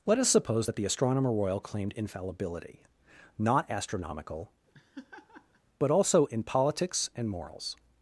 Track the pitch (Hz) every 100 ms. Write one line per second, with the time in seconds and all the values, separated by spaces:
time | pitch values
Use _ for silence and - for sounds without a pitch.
0 | - 240 247 180 - 113 113 - 101 -
1 | 127 135 135 110 98 98 - 107 101 113
2 | 107 95 92 90 95 85 - - _ _
3 | _ - - - 110 139 - 104 - 98
4 | 82 78 - 80 87 _ _ 147 _ -
5 | - 403 _ 453 _ _ _ _ 135 165
6 | 196 180 143 113 110 135 139 - 180 -
7 | - - 113 90 76 - - - _ _